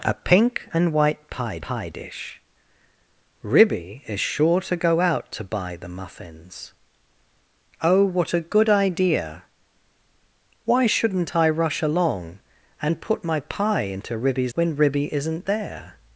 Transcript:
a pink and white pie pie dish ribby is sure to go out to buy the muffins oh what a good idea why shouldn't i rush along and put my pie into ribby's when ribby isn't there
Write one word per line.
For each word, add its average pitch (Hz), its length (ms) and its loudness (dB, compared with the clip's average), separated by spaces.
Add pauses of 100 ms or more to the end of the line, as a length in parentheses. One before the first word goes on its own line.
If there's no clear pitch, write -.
a - 120 2
pink - 580 2
and 165 200 2
white 151 360 0
pie 104 320 -6
pie 107 300 -6
dish - 520 -12 (1000)
ribby 110 640 2
is - 140 -4
sure 170 400 2
to 180 160 -2
go 170 240 2
out 165 320 0
to - 100 -10
buy 92 320 -4
the 90 140 -12
muffins 90 840 -12 (1080)
oh 190 240 4
what 180 280 0
a 170 80 2
good 208 280 2
idea 175 760 0 (1200)
why 247 220 4
shouldn't 190 480 0
i 165 140 6
rush 156 340 0
along 123 560 0 (420)
and 160 200 -2
put - 240 -4
my 160 160 0
pie 196 420 -2
into 98 340 -4
ribby's 127 380 0
when 165 220 0
ribby 147 360 2
isn't 160 340 -4
there 90 480 -6 (220)